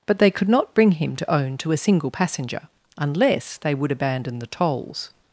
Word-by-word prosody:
But 205 -1 +1
they 205 -1 +7
could 200 +2 -2
not 255 +6 +3
bring 220 -3 +6
him 155 -5 -4
to - - -4
own 135 -3 0
to 160 - -3
a 155 - +2
single 160 -5 +1
passenger, 150 0 -4 0.3
unless 155 - 0
they 150 -2 -2
would 145 +1 -3
abandon 130 -3 -3
the 120 - -10
tolls. 165 -3 -4
150 Hz, 205 wpm, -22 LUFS, 135-195 Hz, 0.3 s, they